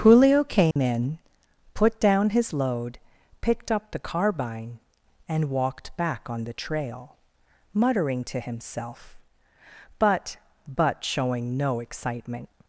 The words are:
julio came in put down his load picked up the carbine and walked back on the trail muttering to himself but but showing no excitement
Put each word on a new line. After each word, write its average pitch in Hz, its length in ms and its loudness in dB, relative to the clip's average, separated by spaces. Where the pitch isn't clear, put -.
julio 269 420 8
came 160 380 2
in 123 380 -2
put 220 240 2
down 202 320 4
his 226 220 0
load 123 440 -4
picked - 300 -2
up 208 200 -2
the 143 80 -8
carbine 120 800 -4
and 156 220 -2
walked 131 440 -4
back 165 320 -4
on 117 180 -6
the 117 120 -10
trail 131 600 -8
muttering 196 520 0
to - 160 -8
himself 120 760 -10
but - 380 0
but 143 380 0
showing 123 540 -2
no 135 220 0
excitement 120 720 -8